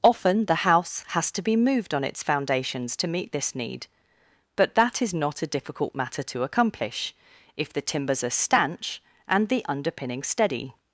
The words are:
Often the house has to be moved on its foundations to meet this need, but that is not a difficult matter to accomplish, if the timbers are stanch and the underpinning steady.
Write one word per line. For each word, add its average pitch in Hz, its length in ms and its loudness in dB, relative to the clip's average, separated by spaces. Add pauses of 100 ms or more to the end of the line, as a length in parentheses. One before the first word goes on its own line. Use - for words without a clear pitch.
Often 220 420 6
the 165 200 0
house 175 440 2
has - 240 -2
to 190 100 -4
be 220 140 2
moved 240 380 2
on 139 100 0
its - 200 -6
foundations 135 760 -2
to 175 100 -2
meet 170 240 -4
this - 220 -4
need, 127 340 -8 (680)
but - 180 2
that 233 280 2
is 196 120 -2
not 151 280 -2
a 160 40 -2
difficult 143 480 -4
matter 131 280 -4
to 123 220 -4
accomplish, 165 720 -2 (420)
if - 180 -6
the 143 80 -2
timbers 139 420 -2
are 123 60 -2
stanch - 720 0 (260)
and 202 200 2
the 254 180 0
underpinning 139 580 -4
steady. 135 500 -2 (200)